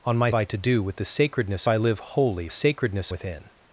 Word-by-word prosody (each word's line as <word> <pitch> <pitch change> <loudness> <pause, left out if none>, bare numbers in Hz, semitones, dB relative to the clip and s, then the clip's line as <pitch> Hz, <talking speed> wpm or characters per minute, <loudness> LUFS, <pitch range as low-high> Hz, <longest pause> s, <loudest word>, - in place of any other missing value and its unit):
On 120 -1 0
my 120 0 +2
I 110 -2 +2
to 110 - -4
do 115 +2 +1
with 95 -1 -7
the 105 - -5
sacredness 120 -7 +1
I 115 - +4
live 110 -2 0
wholly 105 - -2
sacredness 100 - +1
within?" 90 -3 -6
110 Hz, 210 wpm, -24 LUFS, 95-120 Hz, -, I